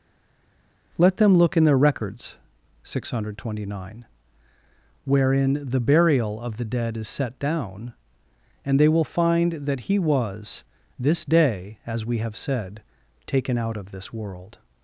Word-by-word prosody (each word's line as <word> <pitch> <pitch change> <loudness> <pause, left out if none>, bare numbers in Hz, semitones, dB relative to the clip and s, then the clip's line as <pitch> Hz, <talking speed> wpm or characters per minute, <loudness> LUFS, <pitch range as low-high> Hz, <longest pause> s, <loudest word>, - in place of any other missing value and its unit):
Let 180 +2 +5
them 200 -5 +6
look 170 -1 +3
in 160 - +6
their 145 -4 +5
records,(six 120 -6 -3
hundred 105 -3 -5
twenty 105 -3 -6
nine) 105 +5 -12 1.0
wherein 135 +1 +2
the 130 0 0
burial 135 -6 +3
of 120 -2 -7
the 120 - -3
dead 115 0 -3
is 110 -2 -2
set 130 -2 -2
down, 120 -7 -4 0.7
and 135 0 +2
they 150 +1 +6
will 160 0 +3
find 170 +1 +1
that 140 -4 -3
he 200 +9 0
was, 115 - -1 0.4
this 150 +8 +2
day, 120 - +2
as 115 -1 -4
we 120 0 -1
have 110 -1 -5
said, 110 -6 -4 0.4
taken 130 -2 -1
out 115 -2 -3
of 100 -1 -11
this 95 -1 -10
world. 100 -4 -10
125 Hz, 145 wpm, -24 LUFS, 110-150 Hz, 1.0 s, them